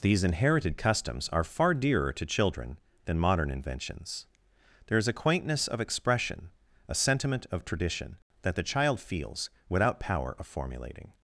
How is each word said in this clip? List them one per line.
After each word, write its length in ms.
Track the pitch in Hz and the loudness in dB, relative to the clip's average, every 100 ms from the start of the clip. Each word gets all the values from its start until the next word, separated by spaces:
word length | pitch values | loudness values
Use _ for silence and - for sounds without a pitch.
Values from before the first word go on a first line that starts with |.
These 220 | 101 101 | 6 6
inherited 540 | 92 82 139 160 90 73 | 4 4 4 4 2 0
customs 520 | 113 107 - 62 - | 2 2 -2 -6 -2
are 140 | 80 | 0
far 320 | 80 - 170 | 0 2 2
dearer 360 | 151 139 113 69 | 4 2 2 2
to 120 | - | -2
children 540 | - - 98 - 60 67 _ _ | -4 2 2 0 -10 -12 _ _
than 140 | - 82 | -2 2
modern 320 | 87 92 71 | 4 4 2
inventions. 760 | 67 65 64 - - 85 - - _ _ _ _ _ - | -2 -6 -8 -8 -10 -10 -12 -14 _ _ _ _ _ 0
There 100 | 110 | 2
is 100 | 110 | 2
a 60 | |
quaintness 540 | - 156 175 - 147 - | 0 2 2 0 -2 -2
of 120 | 113 | -4
expression, 720 | 113 - - 120 - - 85 _ _ _ - | -4 -2 0 2 0 -6 -12 _ _ _ -6
a 80 | |
sentiment 500 | - - 131 139 127 - | 0 2 2 0 -2 -4
of 140 | 90 | -6
tradition, 520 | - 85 87 - - - _ _ | -4 -2 -2 -2 -8 -14 _ _
that 140 | 92 | -2
the 80 | 90 | -2
child 360 | 87 139 147 127 | -2 0 0 0
feels 520 | - 90 58 - - _ _ | -4 -6 -4 -6 -8 _ _
without 300 | 104 113 - | 4 4 2
power 360 | - 87 64 - | -2 -2 -2 -8
of 80 | - | -8
formulating. 680 | - 65 62 62 - - _ _ | -6 -6 -8 -10 -12 -16 _ _